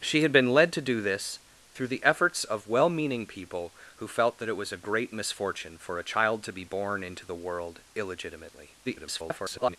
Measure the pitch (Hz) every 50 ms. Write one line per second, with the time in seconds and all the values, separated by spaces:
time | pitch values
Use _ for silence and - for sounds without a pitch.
0 | - - - 151 156 151 135 139 127 123 123 147 170 170 - 170 139 131 123 110
1 | 101 101 95 101 - - - - - - - - - - - - 131 120 131 -
2 | - 139 160 - 175 175 - - - - 107 104 101 101 113 123 151 175 170 160
3 | 151 143 127 120 107 - - 98 90 - - 87 87 85 - - - - - -
4 | 110 101 - - 117 120 - - 117 110 107 90 101 - 101 90 - 107 104 113
5 | 123 - 110 110 101 - - - 101 95 90 - - 80 82 82 - - 87 87
6 | 85 - - 107 110 110 113 107 104 - 95 95 92 92 95 95 101 101 101 98
7 | 95 90 90 - - - 90 85 85 90 87 87 85 85 82 - - - _ 110
8 | 104 95 90 87 - 85 80 78 80 80 - - 76 - - - - 131 - -
9 | 78 73 - - 82 82 - - 98 95 - - - 90 87